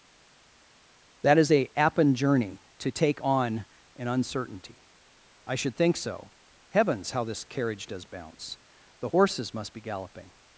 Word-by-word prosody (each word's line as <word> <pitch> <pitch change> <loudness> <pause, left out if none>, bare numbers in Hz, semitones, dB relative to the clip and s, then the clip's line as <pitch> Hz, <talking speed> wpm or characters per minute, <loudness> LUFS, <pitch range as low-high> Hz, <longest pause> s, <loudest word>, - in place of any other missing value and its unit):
That 145 +2 +7
is 160 -1 +6
a 140 -4 +5
appen 150 -2 +5
journey 125 -8 +1 0.2
to 135 - -3
take 150 -3 +1
on 120 -6 0 0.3
an 120 - -8
uncertainty." 125 -5 -4 0.6
"I 130 - -4
should 130 -1 -2
think 170 -1 +3
so. - - -7 0.4
Heavens, - - +1
how 125 -2 -2
this 110 -2 -7
carriage 110 -5 -5
does 90 +1 -11
bounce. 85 -5 -12 0.4
The - - -4
horses 170 - +2
must 110 -2 -8
be 115 - -14
galloping." 100 -4 -10
125 Hz, 140 wpm, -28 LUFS, 110-140 Hz, 0.6 s, That